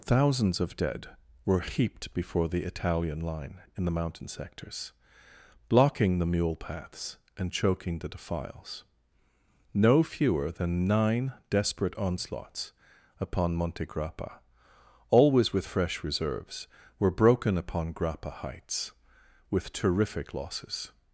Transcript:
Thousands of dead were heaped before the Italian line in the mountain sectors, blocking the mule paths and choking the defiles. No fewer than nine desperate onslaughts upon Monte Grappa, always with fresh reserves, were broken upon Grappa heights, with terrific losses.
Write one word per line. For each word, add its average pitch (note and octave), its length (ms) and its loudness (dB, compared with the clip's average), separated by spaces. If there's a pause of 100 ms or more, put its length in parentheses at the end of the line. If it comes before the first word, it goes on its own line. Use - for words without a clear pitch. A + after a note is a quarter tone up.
Thousands B2 580 2
of F2 160 -2
dead C2 400 -4 (280)
were F#2+ 160 4
heaped - 540 -4
before F2 340 0
the F2 160 -2
Italian E2+ 560 -2
line D#2+ 400 -8 (160)
in F#2 80 -2
the F2 60 0
mountain E2 380 -4
sectors, - 640 -12 (760)
blocking A2 500 4
the E2+ 80 2
mule E2+ 300 0
paths - 640 -14 (180)
and F2+ 160 -4
choking F#2 480 -2
the D#2+ 80 -8
defiles. - 760 -10 (920)
No A#2 280 6
fewer E2 480 0
than F2 360 0
nine A2 480 0 (160)
desperate G2+ 480 -2
onslaughts - 760 -6 (480)
upon F2 340 0
Monte E2+ 320 -2
Grappa, - 540 -8 (720)
always C3 420 6
with F#2+ 140 0
fresh - 360 -2
reserves, D2 640 -6 (320)
were F#2+ 140 2
broken A2 460 4
upon E2 360 -4
Grappa D#2+ 380 -4
heights, - 600 -10 (580)
with - 220 -2
terrific F#2 600 0
losses. - 600 -10 (220)